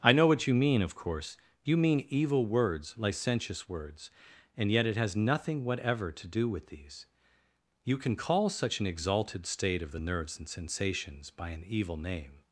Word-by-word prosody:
I 120 - +11
know 155 +6 +8
what 155 -3 +5
you 130 - +5
mean, 130 -2 +5
of 90 - -3
course; 80 -2 -6 0.3
you 160 +3 +3
mean 160 -4 +4
evil 140 -3 +2
words, 105 -9 0
licentious 115 +3 -2
words, 75 -3 -10 0.5
and 100 -1 +1
yet 115 +1 +5
it 110 -1 0
has 115 -5 0
nothing 145 +7 +1
whatever 120 -6 -1
to 85 - -13
do 115 +7 0
with 95 -8 -6
these. 70 -1 -15 0.8
You 130 +2 +1
can 135 -5 -1
call 190 - +2
such 200 - -1
an 105 - -1
exalted 95 +2 -1
state 90 -2 0
of 75 -4 -8
the 80 - -8
nerves 80 -1 -4
and 80 - -14
sensations 85 -4 -4
by 85 +3 -9
an 80 0 -10
evil 105 -6 -3
name." 75 -5 -8
100 Hz, 185 wpm, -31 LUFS, 85-125 Hz, 0.8 s, I